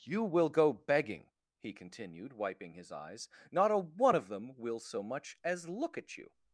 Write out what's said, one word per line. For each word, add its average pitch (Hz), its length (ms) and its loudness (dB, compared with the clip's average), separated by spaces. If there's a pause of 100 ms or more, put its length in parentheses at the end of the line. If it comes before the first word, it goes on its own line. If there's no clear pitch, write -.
"You 190 200 -2
will 170 260 4
go 156 240 6
begging," 107 560 0 (300)
he 107 140 -8
continued, 92 600 -12
wiping 95 400 -6
his 85 180 -16
eyes. 80 380 -12 (220)
"Not 196 200 4
a 214 60 2
one 190 380 4
of 117 140 0
them 110 280 -8
will 117 240 -4
so 104 220 -6
much 120 420 -8
as 170 240 -4
look 262 300 -4
at - 180 -12
you." - 160 -18 (220)